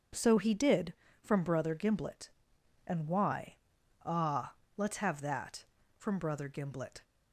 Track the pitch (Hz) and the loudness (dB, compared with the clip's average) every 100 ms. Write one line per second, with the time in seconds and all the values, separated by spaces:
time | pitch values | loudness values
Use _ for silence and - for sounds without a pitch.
0 | _ - 240 220 214 208 285 180 175 - | _ 2 6 6 4 2 6 4 2 -10
1 | _ _ - 208 165 160 160 160 208 214 | _ _ 0 2 4 2 0 -2 0 0
2 | 143 - - _ _ _ _ _ - 175 | -4 -10 -18 _ _ _ _ _ -6 -4
3 | 156 185 180 135 - - _ _ _ _ | 0 0 0 -2 -8 -20 _ _ _ _
4 | - 170 160 143 123 - _ - 202 - | -4 -2 0 -2 -4 -16 _ -4 -4 -2
5 | 196 147 143 131 - - - _ _ _ | -2 -2 -4 -4 -6 -16 -20 _ _ _
6 | - 196 160 143 139 147 143 135 110 - | -4 -2 -2 -4 -8 -8 -10 -8 -12 -12
7 | _ _ _ | _ _ _